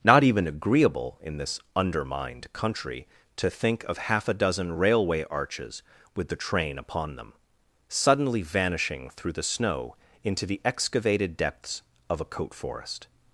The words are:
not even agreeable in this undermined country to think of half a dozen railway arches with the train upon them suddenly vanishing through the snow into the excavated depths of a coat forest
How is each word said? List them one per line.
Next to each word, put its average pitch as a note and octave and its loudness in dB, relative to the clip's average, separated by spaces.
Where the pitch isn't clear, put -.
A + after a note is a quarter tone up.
not C3 10
even G#2 6
agreeable D2+ 2
in D2+ -8
this C#2 -6
undermined C#2 -2
country - -6
to F#2+ 0
think A2+ -2
of E2+ -4
half - 0
a A#2 0
dozen F#2 0
railway F2 4
arches - -6
with F2 -2
the E2 -2
train D#2 -2
upon D2+ -6
them A1+ -16
suddenly C#3 2
vanishing E2 -2
through - -6
the D#2 -4
snow C#2+ -4
into G2 -2
the G2 -4
excavated G#2 0
depths - -6
of E2 -2
a D#2 -4
coat - -8
forest - -10